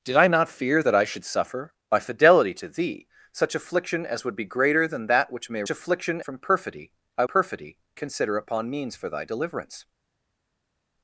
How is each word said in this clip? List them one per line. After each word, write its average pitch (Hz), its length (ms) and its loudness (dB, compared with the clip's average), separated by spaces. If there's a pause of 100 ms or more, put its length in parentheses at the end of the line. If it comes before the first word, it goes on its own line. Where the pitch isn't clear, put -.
Did 127 120 -4
I 165 120 8
not 165 220 2
fear 139 320 0
that 123 140 2
I 101 80 6
should 107 200 -6
suffer, 127 500 -6 (160)
by 104 100 2
fidelity 127 560 6
to - 120 -12
thee, 160 400 -6 (240)
such - 220 -2
affliction 175 520 -4
as 117 200 -6
would 117 100 -6
be 107 100 -6
greater 147 420 2
than 139 200 -8
that 123 240 2
which 123 180 -10
may 110 200 -4
affliction 175 520 -4
from 131 180 -12
perfidy, 95 540 -4 (240)
I 123 80 2
perfidy 101 540 -2 (180)
consider 120 400 -2
upon 113 340 -4
means 135 240 -6
for - 140 -10
thy 76 160 -6
deliverance." 127 600 -8 (1160)